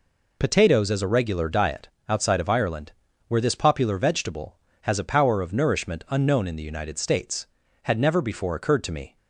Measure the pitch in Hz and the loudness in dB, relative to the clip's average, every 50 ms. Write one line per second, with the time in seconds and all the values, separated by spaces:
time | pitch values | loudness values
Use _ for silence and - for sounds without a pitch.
0 | _ _ _ _ _ _ _ _ - 123 - 202 214 208 143 110 104 98 107 95 | _ _ _ _ _ _ _ _ -2 0 4 6 6 6 6 4 4 2 0 -2
1 | 101 92 110 123 127 110 98 87 82 80 90 107 101 82 69 - - - _ _ | 0 2 2 0 2 0 -2 -2 -2 0 2 2 2 2 0 -6 -14 -20 _ _
2 | _ - 107 110 - - 98 87 85 101 110 127 110 87 82 76 76 - - _ | _ -4 -2 -2 2 0 0 0 2 0 0 0 0 -2 -4 -8 -10 -14 -20 _
3 | _ _ _ _ _ _ 117 117 113 123 - - - 151 147 - 127 110 101 92 | _ _ _ _ _ _ -2 0 0 0 -2 4 2 2 4 4 0 0 0 0
4 | 110 151 165 - - - 80 78 71 - _ _ _ _ _ _ _ 110 107 101 | 0 0 0 -2 -6 -6 -8 -8 -12 -12 _ _ _ _ _ _ _ -2 -2 -2
5 | 90 - - 147 143 127 110 98 90 82 90 120 151 143 101 - - - 85 80 | -2 0 2 2 4 4 2 0 -2 -2 -2 0 0 0 0 -2 -2 -6 -8 -8
6 | - - 135 135 139 143 143 123 98 90 82 78 78 76 76 78 78 78 73 - | -6 -4 -2 0 2 2 2 0 0 -2 -6 -6 -8 -8 -8 -8 -8 -8 -8 -8
7 | - - 147 98 - - - - - _ _ _ _ _ _ _ _ - 117 110 | -2 -2 -2 -2 -2 -6 -10 -10 -10 _ _ _ _ _ _ _ _ -2 0 2
8 | 131 156 156 180 135 113 98 - 98 90 82 78 - - 147 117 - - 82 71 | 2 2 2 0 -2 -2 -6 -4 -4 -4 -4 -4 0 0 0 0 0 -6 -8 -8
9 | 69 - _ _ _ | -10 -14 _ _ _